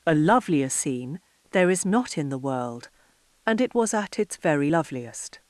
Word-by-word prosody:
A 165 - +5
lovelier 155 - +3
scene 130 +4 -3 0.3
there 185 -2 +5
is 185 0 +2
not 235 +4 0
in 150 -3 -3
the 135 -1 -5
world, 125 -3 -6 0.6
and 225 +2 +2
it 250 -1 -1
was 230 -2 +2
at 210 -2 -3
its 215 - -2
very 150 -3 +1
loveliest. 135 -8 -3
160 Hz, 175 wpm, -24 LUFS, 135-210 Hz, 0.6 s, A